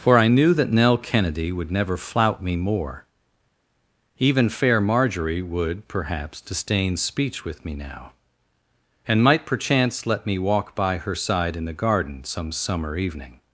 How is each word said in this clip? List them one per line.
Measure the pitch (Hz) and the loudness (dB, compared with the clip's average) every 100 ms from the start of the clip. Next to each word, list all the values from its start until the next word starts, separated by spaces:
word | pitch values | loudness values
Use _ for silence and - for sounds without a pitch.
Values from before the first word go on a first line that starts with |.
For | - 120 | 6 6
I | 113 | 6
knew | 123 160 | 6 4
that | 160 131 | 4 2
Nell | 113 120 120 | 4 4 2
Kennedy | - 117 90 78 82 | 0 0 0 -2 -4
would | 90 80 | -4 -4
never | 95 95 | -2 -2
flout | 85 - 117 110 - | -4 -4 0 2 0
me | 92 | -4
more. | 87 95 104 71 64 _ _ _ _ _ _ _ _ _ _ _ _ | -2 -2 -2 -4 -10 _ _ _ _ _ _ _ _ _ _ _ _
Even | 131 135 113 | 2 4 2
fair | - 131 113 | 2 2 4
Marjorie | 101 117 131 92 80 87 | 2 2 0 -2 -4 -4
would, | 90 85 82 92 - | -4 -2 -2 -4 -6
perhaps, | 98 85 80 73 - | -6 -4 -6 -6 -12
disdain | - 92 - 101 95 90 | -10 -10 -2 -2 0 -2
speech | - - 139 - | -4 -4 -4 -6
with | 85 78 | -10 -10
me | 82 | -10
now, | 73 69 - - _ _ _ _ _ _ _ _ _ - | -10 -10 -14 -16 _ _ _ _ _ _ _ _ _ 0
and | 110 | 4
might | 123 156 | 4 4
perchance | - 120 - 135 123 - 117 | 0 -6 0 2 2 -2 -2
let | 107 | -2
me | 107 95 | 0 -2
walk | 95 104 98 | 2 0 0
by | - 95 90 | -2 -2 -2
her | - | -4
side | 87 - 92 87 85 | -6 -2 0 -2 -4
in | 82 | -8
the | |
garden | 78 113 104 71 69 | -4 0 0 0 -8
some | - - 80 | -10 -8 -8
summer | 78 - 90 78 80 | -6 -4 -4 -4 -4
evening. | 95 73 64 - _ | -4 -6 -14 -20 _